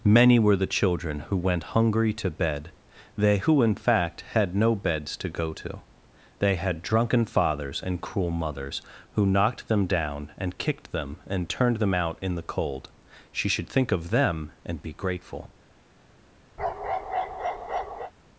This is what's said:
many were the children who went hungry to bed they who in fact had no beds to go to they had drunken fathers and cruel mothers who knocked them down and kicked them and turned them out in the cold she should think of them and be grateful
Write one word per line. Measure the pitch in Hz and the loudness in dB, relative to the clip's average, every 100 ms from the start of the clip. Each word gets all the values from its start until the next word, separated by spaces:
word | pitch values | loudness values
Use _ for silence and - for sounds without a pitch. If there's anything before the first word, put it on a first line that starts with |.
many | 104 110 123 120 | 8 8 8 8
were | 104 | 6
the | 98 | 4
children | 95 - 98 87 82 73 | 2 2 2 2 -2 -6
who | 73 95 | -2 0
went | 90 87 - | 0 -2 0
hungry | 113 113 110 113 | 2 2 2 0
to | 101 92 | -2 -4
bed | 78 82 73 78 - _ - - | 0 -2 -2 -8 -20 _ -20 -14
they | - 104 104 | 0 2 4
who | 156 151 | 4 4
in | 113 | 4
fact | 101 - 110 85 - - | 2 2 2 2 -4 -2
had | 113 95 | 0 2
no | 98 113 | 2 2
beds | 107 92 78 76 - | 2 0 -2 -4 -8
to | 90 | -6
go | 80 82 | -4 -6
to | 80 - - - - - - - _ | -6 -10 -12 -16 -20 -20 -20 -20 _
they | 101 | 0
had | 90 92 82 | 0 -2 -4
drunken | - 110 120 123 | 0 0 2 0
fathers | 113 - 82 76 69 69 | 2 2 2 -2 -6 -6
and | 92 90 | -4 -4
cruel | - 101 87 | -4 -2 -2
mothers | 85 80 71 69 - - - - | -2 -4 -6 -8 -10 -14 -20 -6
who | - | 0
knocked | 98 98 107 - - | 2 4 2 -2 -2
them | 107 90 | 0 2
down | 87 76 73 73 - | 0 -2 -6 -10 -6
and | 95 - | -8 -4
kicked | - 143 - | -6 -6 -6
them | 82 71 73 | -6 -6 -10
and | - 95 85 | -6 -4 -4
turned | - 123 110 | 0 0 2
them | 104 | 2
out | 92 85 85 | 2 -2 -4
in | 92 | -4
the | 87 | -4
cold | - - 78 67 - - _ - - | -4 -4 -4 -6 -12 -20 _ -20 -12
she | - 107 | -6 -4
should | - 90 | -4 -2
think | 135 127 | -2 0
of | 90 82 | -2 0
them | 117 120 80 78 - | 0 0 -2 -8 -12
and | - 80 | -10 -8
be | 80 | -8
grateful | 78 92 90 - 73 - - _ _ _ _ _ _ _ _ _ - 679 762 807 - - - - - 719 - - - - - - _ _ | -6 -6 -6 -8 -12 -12 -20 _ _ _ _ _ _ _ _ _ -8 -6 -6 -6 -6 -4 -4 -4 -6 -6 -6 -8 -8 -8 -12 -14 _ _